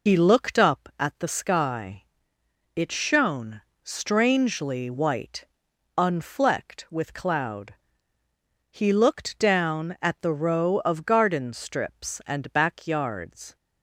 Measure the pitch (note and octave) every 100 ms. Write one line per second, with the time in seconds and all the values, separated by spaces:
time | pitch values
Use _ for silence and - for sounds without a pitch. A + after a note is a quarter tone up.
0 | G#3+ F3+ F3 A#3+ - - F#3 C3+ - -
1 | C#3+ _ E3+ - - F3 C#3+ A#2+ G2 G#2
2 | _ _ _ _ _ _ _ - E3+ -
3 | - D4+ A#3 C3+ A2 G#2+ _ _ - -
4 | - G#3+ A#3+ C4 B3+ - C#3+ B2+ B2 B2
5 | D#3 A#2+ - - _ _ _ _ _ -
6 | F3+ F3 - - C4+ C3 - - - D#3+
7 | D#3 - F#3 D#3 B2 G#2 G2+ - _ _
8 | _ _ _ _ _ _ _ - G#3 G3+
9 | A#3+ - - - G#3+ F#3 E3 D#3 E3 -
10 | E3+ - E3+ D3 E3 E3 F3 G3 E3 D#3+
11 | E3 A3+ G#3+ D#3+ B2 A#2 - C#3+ G#2+ _
12 | - - - C#3+ C#3 D3+ D#3+ - - D#3
13 | C3 G2+ E2+ - - _ _ _